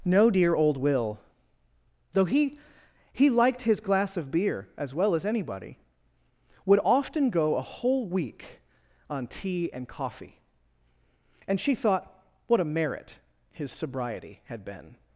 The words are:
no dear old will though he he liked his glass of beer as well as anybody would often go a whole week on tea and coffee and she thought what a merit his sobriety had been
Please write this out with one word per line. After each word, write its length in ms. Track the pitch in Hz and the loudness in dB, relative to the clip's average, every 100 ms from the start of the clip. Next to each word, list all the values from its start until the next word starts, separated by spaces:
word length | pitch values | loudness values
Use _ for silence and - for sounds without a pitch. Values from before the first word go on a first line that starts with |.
no 280 | 180 185 226 | 4 4 6
dear 260 | 185 170 | 6 4
old 220 | 160 151 135 | 4 2 2
will 420 | 143 135 110 107 _ _ _ _ _ _ _ _ _ | 0 0 -2 -6 _ _ _ _ _ _ _ _ _
though 120 | 190 | 0
he 340 | 180 277 285 - - - _ _ _ | 2 2 0 -4 -20 -20 _ _ _
he 180 | - 285 | 2 4
liked 320 | 233 247 254 | 6 2 2
his 180 | 220 208 | 0 0
glass 360 | 190 196 196 180 | 2 0 0 -4
of 140 | 135 | -2
beer 380 | 160 202 113 - - | -2 0 -4 -8 -8
as 180 | 139 | -6
well 180 | 139 208 | 0 0
as 120 | 165 | 2
anybody 520 | 185 233 135 98 98 - _ _ _ _ _ _ _ _ | 0 -4 -4 -8 -10 -16 _ _ _ _ _ _ _ _
would 140 | - 202 | 4 4
often 460 | 175 262 269 311 269 | 6 2 2 0 0
go 260 | 175 156 127 | 2 2 0
a 60 | |
whole 440 | 131 - 247 269 202 | -4 -4 0 0 0
week 540 | 185 131 - - - _ _ _ _ _ | -2 -4 -8 -20 -20 _ _ _ _ _
on 160 | 143 120 | -6 -6
tea 440 | - 196 180 175 | -6 -4 -4 -4
and 160 | 131 123 | -6 -12
coffee 520 | - 131 - - _ _ _ _ _ _ _ _ _ _ _ - | -8 -8 -8 -18 _ _ _ _ _ _ _ _ _ _ _ -4
and 100 | 196 | -2
she 160 | - | 0
thought 380 | 247 220 190 - - _ _ _ | 0 2 0 -4 -20 _ _ _
what 140 | 165 | 0
a 40 | |
merit 540 | 156 156 156 98 - - _ _ _ | 2 -2 -2 -4 -12 -20 _ _ _
his 220 | - 143 | -10 -10
sobriety 680 | - 147 131 120 101 - - | -6 -6 -4 -6 -6 -10 -18
had 180 | - 117 | -14 -12
been 340 | 98 95 73 117 _ | -12 -14 -16 -20 _